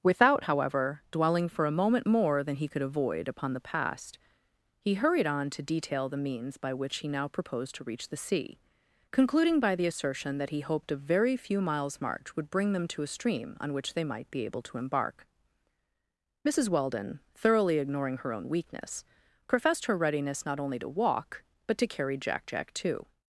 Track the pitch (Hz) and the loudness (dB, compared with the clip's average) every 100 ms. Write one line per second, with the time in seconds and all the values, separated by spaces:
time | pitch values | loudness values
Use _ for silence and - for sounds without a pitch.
0 | 185 180 247 285 - 143 139 139 131 151 | 4 8 6 6 2 2 2 0 0 -4
1 | _ 160 160 175 175 - 151 156 202 240 | _ 2 4 4 0 0 0 2 2 2
2 | - 226 175 143 143 139 151 147 135 147 | 4 4 4 2 0 -4 -4 -2 -2 0
3 | 127 82 90 - 135 131 - 160 139 - | 0 0 -4 -4 -4 -4 -4 -4 -4 -6
4 | - - _ _ _ _ _ _ 202 196 | -14 -20 _ _ _ _ _ _ -2 2
5 | 294 349 160 143 143 - 143 160 - 139 | 4 4 2 0 -2 -6 -2 -4 -2 -2
6 | 135 139 139 123 127 - 135 131 139 - | -2 -2 -4 -4 -6 -6 -6 -4 -4 -4
7 | 147 143 147 - - 120 131 - 127 113 | -4 -4 -4 -4 -4 -6 -6 -8 -10 -8
8 | - - - 175 - - _ _ _ _ | -8 -10 -2 -2 -2 -14 _ _ _ _
9 | _ - 262 302 330 320 220 180 175 - | _ 2 4 6 6 4 4 2 0 0
10 | 143 135 143 139 143 147 143 156 - 143 | -4 -2 -4 -4 -2 -4 -2 -2 -2 -6
11 | 139 180 240 254 - 196 180 151 143 - | 2 2 4 0 -2 0 2 0 -2 -4
12 | 131 - - - 151 185 202 190 170 - | -4 -6 -6 -6 -2 0 2 0 -2 -4
13 | 147 - 240 147 76 - 143 139 - - | -6 -2 -2 -2 -4 -6 -4 -4 -4 -4
14 | 156 113 135 139 107 113 - 120 135 139 | -4 -4 -6 -4 -4 -6 -6 -8 -2 0
15 | - - - _ _ _ _ _ _ _ | 0 -6 -20 _ _ _ _ _ _ _
16 | _ _ _ _ 294 302 226 165 135 117 | _ _ _ _ 0 2 2 2 2 -2
17 | 101 147 _ - 220 226 190 156 139 143 | -4 -10 _ 0 4 4 4 2 2 -2
18 | 135 131 131 110 82 170 - - - - | -2 -2 -4 -6 -2 -2 -4 -12 -12 -14
19 | - _ _ _ - 247 311 330 - 185 | -14 _ _ _ 0 2 2 2 0 2
20 | 160 147 143 139 151 139 143 123 - 151 | 2 2 -2 -4 -4 -4 -4 -4 -4 0
21 | 233 - - - _ _ - - 247 - | 0 0 -4 -18 _ _ -6 -2 -2 0
22 | 139 135 - - - 98 - - 180 123 | -2 -2 -2 -4 -4 -6 -6 -4 -4 -4
23 | - _ | -8 _